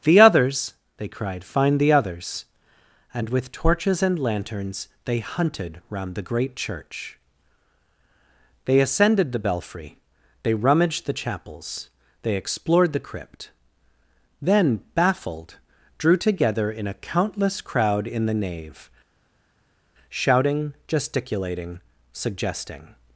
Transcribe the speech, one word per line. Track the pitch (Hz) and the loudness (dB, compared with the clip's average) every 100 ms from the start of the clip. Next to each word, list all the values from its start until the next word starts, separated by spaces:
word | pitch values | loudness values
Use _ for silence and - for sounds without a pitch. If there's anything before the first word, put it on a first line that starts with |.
"The | - 185 | 6 8
others," | 220 175 127 139 - _ _ _ | 8 8 2 -2 -10 _ _ _
they | 104 | -10
cried, | - 104 92 | -6 -6 -6
"find | - 143 139 143 | -4 2 2 4
the | 147 | 4
others," | 147 101 87 - - - _ _ _ _ _ _ | 4 2 -8 -10 -12 -16 _ _ _ _ _ _
and | 123 110 | -6 -2
with | 127 127 | -4 -4
torches | - 165 165 196 185 | 2 2 4 0 0
and | 190 175 | 0 0
lanterns | 127 107 101 107 98 95 - _ | 0 -2 -4 -6 -6 -8 -14 _
they | - 120 | -4 -4
hunted | 101 - 165 - 85 80 _ | -4 -2 -2 -2 -8 -10 _
round | 101 92 | -8 -6
the | 90 | -8
great | 92 117 131 | -4 -2 -2
church. | - - 85 - - - - _ _ _ _ _ _ _ _ _ _ _ _ _ _ | -6 -8 -8 -10 -14 -14 -18 _ _ _ _ _ _ _ _ _ _ _ _ _ _
They | - 135 | 2 4
ascended | 135 - 208 208 147 | 4 2 2 4 0
the | 120 | -2
belfry, | 101 87 - 87 76 - _ _ _ _ | -2 -2 -6 -14 -14 -18 _ _ _ _
they | 117 | -2
rummaged | 110 120 156 170 - | 2 4 4 2 -2
the | - | -6
chapels, | 131 123 98 - 80 - - - _ _ _ | -6 -6 -8 -10 -16 -14 -14 -16 _ _ _
they | 117 98 | -4 -2
explored | - - - 170 175 | -4 -8 2 4 4
the | 143 | 0
crypt; | - 87 - - - _ _ _ _ _ _ _ _ _ | -6 -14 -14 -20 -20 _ _ _ _ _ _ _ _ _
then, | 147 208 165 110 - | 0 4 4 0 -2
baffled, | - 180 190 - 80 80 - _ _ _ _ | 0 0 0 -8 -10 -14 -20 _ _ _ _
drew | 156 | 4
together | 180 220 190 120 107 107 | 4 2 2 0 2 -2
in | 110 101 | -2 -6
a | |
countless | 98 - 175 208 208 196 - | -6 -2 0 0 0 -2 -2
crowd | - 131 107 104 107 | -4 0 2 2 -2
in | 117 | -2
the | 110 | 0
nave, | 110 95 85 78 78 - _ _ _ _ _ _ _ _ _ _ _ _ | 0 -2 -6 -12 -16 -20 _ _ _ _ _ _ _ _ _ _ _ _
shouting, | - - 127 139 147 151 - - | -4 2 4 4 0 -4 -8 -4
gesticulating, | 151 - 131 - 104 92 87 87 87 _ _ _ | -2 -2 -6 -4 -4 -4 -6 -8 -12 _ _ _
suggesting. | - 120 95 104 - - 73 78 - _ | -8 -8 -4 -6 -6 -12 -14 -18 -20 _